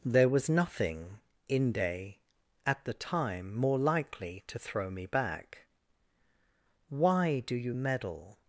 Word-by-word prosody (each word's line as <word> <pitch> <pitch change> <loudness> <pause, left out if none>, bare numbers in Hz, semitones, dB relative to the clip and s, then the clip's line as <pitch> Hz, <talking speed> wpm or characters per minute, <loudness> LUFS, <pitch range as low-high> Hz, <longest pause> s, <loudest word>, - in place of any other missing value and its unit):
There 130 0 +7
was 140 +2 +2
nothing, 100 - 0 0.3
inde, 100 -8 0 0.5
at 140 0 +1
the - - -3
time 105 - -3
more 135 +3 +3
likely 130 - -1
to - - -7
throw 95 - -4
me 95 -1 -8
back. 130 +4 -3 1.2
"Why 165 -2 +3
do 125 +1 -4
you 120 0 -3
meddle? 130 0 -4
130 Hz, 120 wpm, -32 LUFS, 100-140 Hz, 1.2 s, There